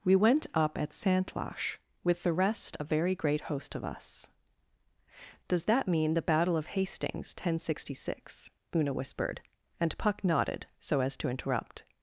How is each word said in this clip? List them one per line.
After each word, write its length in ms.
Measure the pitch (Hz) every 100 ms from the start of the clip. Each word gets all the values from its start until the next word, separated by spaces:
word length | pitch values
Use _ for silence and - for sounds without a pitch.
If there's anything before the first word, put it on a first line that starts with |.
We 120 | 185
went 320 | 185 214 302 -
up 240 | 160 156 -
at 160 | 151
Santlache 840 | - 190 185 185 - - - - - _ _
with 200 | 180 175
the 100 | 180
rest 420 | 165 190 226 - -
a 40 |
very 320 | 151 156 180
great 260 | 185 147 151
host 340 | - 139 -
of 80 | 123
us.' 440 | 82 71 - - - _ _ _ _ _ _ _ _ - - - _
'Does 180 | 175
that 220 | - 226 -
mean 260 | 165 156
the 80 | 165
Battle 360 | - 156 175 165
of 100 | 156
Hastings 680 | 190 190 - - - -
Ten 260 | - 175 165
Sixty 340 | - 151 -
Six?' 560 | 135 - - - - - _ _
Una 180 | 165 143
whispered, 480 | 135 135 - - - _ _ _ _
and 160 | 165 -
Puck 260 | 214 202
nodded, 440 | 185 151 101 50 - _
so 220 | - 143
as 160 | 131 -
to 120 | 135
interrupt. 540 | 127 135 123 - - - _